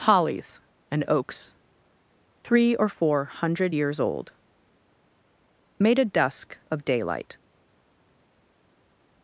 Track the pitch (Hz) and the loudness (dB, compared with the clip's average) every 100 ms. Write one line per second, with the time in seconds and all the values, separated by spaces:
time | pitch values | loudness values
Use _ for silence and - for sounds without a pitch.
0 | - 196 156 101 - - _ _ _ 151 | 4 4 2 -4 -10 -20 _ _ _ -4
1 | - 151 - - - _ _ _ _ _ | 2 0 0 -12 -18 _ _ _ _ _
2 | _ _ _ _ - 240 240 240 214 - | _ _ _ _ 2 4 4 2 -2 0
3 | 156 147 143 - 165 170 185 151 147 147 | 0 0 -2 -4 -4 -2 -2 0 -2 -2
4 | 110 71 62 _ _ _ _ _ _ _ | -2 -2 -10 _ _ _ _ _ _ _
5 | _ _ _ _ _ _ _ _ 208 247 | _ _ _ _ _ _ _ _ 2 4
6 | 233 170 135 - - - _ 151 147 123 | 2 0 0 -2 -18 -20 _ -6 -2 -2
7 | 87 65 - - _ _ _ _ _ _ | -2 -6 -10 -20 _ _ _ _ _ _
8 | _ _ _ _ _ _ _ _ _ _ | _ _ _ _ _ _ _ _ _ _
9 | _ _ | _ _